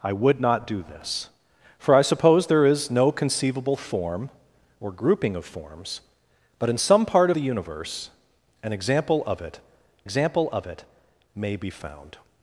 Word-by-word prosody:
I 100 0 -3
would 135 +7 +2
not 120 -1 +1
do 105 -5 -6
this; - - -7 0.5
for 140 - +5
I 135 - +9
suppose 165 +5 +4
there 155 -3 +5
is 145 -1 +2
no 125 +4 +4
conceivable 135 -3 -1
form 90 +8 -6 0.5
or 100 - -9
grouping 95 - 0
of - - -9
forms - - -12 0.6
but 115 - 0
in 120 - -1
some 205 - +5
part 180 -2 +5
the 160 - -2
universe 120 - -6 0.5
an 110 -1 -6
example 145 - 0
of - - -4
it - - -13 0.4
example 155 - -1
of - - -5
it - - -14 0.5
may 105 0 -5
be 95 -3 -9
found. 75 -3 -16
130 Hz, 160 wpm, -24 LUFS, 105-150 Hz, 0.6 s, I